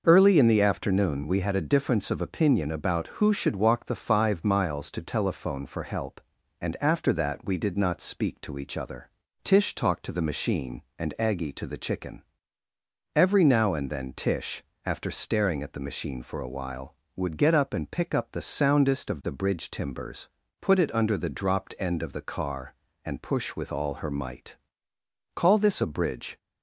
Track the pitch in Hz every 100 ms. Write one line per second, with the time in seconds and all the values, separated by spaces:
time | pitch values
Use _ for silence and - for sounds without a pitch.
0 | - 175 196 180 117 107 101 - 107 95
1 | 95 71 71 95 95 95 76 139 - 113
2 | - 85 85 - 156 113 76 78 92 85
3 | 80 - 208 202 - 101 110 117 - 113
4 | - 104 110 92 104 98 90 73 73 -
5 | 85 117 98 - 85 69 67 87 76 95
6 | 67 - _ _ _ _ 87 - 147 165
7 | - 82 73 71 - 92 104 92 92 87
8 | - - 101 - - 69 69 78 64 64
9 | - _ _ _ - 196 196 - 98 85
10 | - 85 80 73 - 90 64 62 _ -
11 | 82 - 110 92 78 - 73 71 - 98
12 | 69 55 _ _ _ _ _ _ _ _
13 | _ 147 185 202 156 117 107 78 69 71
14 | 65 - - 76 - - _ _ - 85
15 | 92 - - 107 101 76 71 71 69 -
16 | 78 65 60 78 64 67 65 65 67 _
17 | _ - 92 78 143 160 139 95 76 -
18 | 170 139 - - - - 139 147 135 135
19 | - 80 82 69 98 90 - - 76 65
20 | 57 - - _ _ _ - 190 160 113
21 | 107 98 82 69 98 95 - - 92 85
22 | 78 69 - - 73 67 65 _ _ _
23 | - 71 - 131 - - 73 71 73 69
24 | 78 69 64 64 - - _ _ _ _
25 | _ _ _ - 170 214 208 - 87 76
26 | 80 64 - - _ _